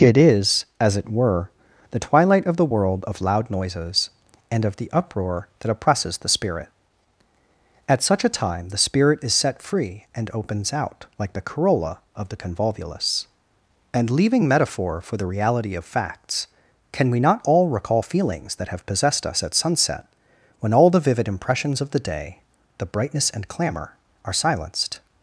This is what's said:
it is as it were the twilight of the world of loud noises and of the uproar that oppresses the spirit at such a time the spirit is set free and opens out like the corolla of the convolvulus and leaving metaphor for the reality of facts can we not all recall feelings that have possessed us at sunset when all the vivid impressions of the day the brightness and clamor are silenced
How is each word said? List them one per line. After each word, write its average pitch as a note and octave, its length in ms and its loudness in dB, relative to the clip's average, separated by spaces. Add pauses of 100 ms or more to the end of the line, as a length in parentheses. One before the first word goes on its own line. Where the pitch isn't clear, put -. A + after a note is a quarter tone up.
it A2+ 80 6
is B2 480 4 (140)
as G#2 180 2
it G2+ 120 -6
were G#2+ 420 0 (400)
the A#2+ 80 -4
twilight F#3 500 4
of E3+ 80 0
the E3+ 160 2
world F#2+ 380 0
of G2 160 -6
loud G#2 260 0
noises F#2 640 -4 (400)
and A2+ 120 0
of G#2 140 -2
the - 160 -10
uproar F2+ 540 -2 (140)
that A2 100 -2
oppresses - 480 0
the - 100 -6
spirit E2+ 400 -4 (1200)
at C3+ 140 2
such G3 200 0
a A#3+ 60 2
time F2 400 -4
the G2 80 -8
spirit C#3+ 460 2
is A#2+ 100 -2
set - 300 -2
free G#2 500 -4
and A2+ 220 -4
opens G#2 360 -4
out - 360 -6 (100)
like G2+ 160 -4
the F#2+ 80 -6
corolla C3+ 580 0 (160)
of G2+ 140 -8
the G2+ 80 -12
convolvulus F2+ 880 -4 (680)
and A#2+ 200 0
leaving G3+ 360 4
metaphor G2 540 2
for - 160 -8
the G2 100 -2
reality G#2 480 0
of E2+ 100 -6
facts - 600 -6 (460)
can C3 160 2
we A#2+ 100 2
not E3+ 280 4
all E3+ 220 4
recall A2+ 340 0
feelings G#2 560 -4
that G2+ 140 -8
have - 180 -10
possessed G#2 400 0
us - 160 -4
at - 100 -8
sunset - 520 -2 (540)
when A2 140 0
all D#3+ 160 10
the F3+ 100 4
vivid A#2+ 280 2
impressions B2+ 520 -2
of C#3 120 -4
the - 80 0
day D#2+ 400 -8 (380)
the G2+ 80 -6
brightness C3+ 440 -4
and G#2 180 -8
clamor A2+ 480 -6 (280)
are F#2+ 100 -6
silenced - 680 -4 (220)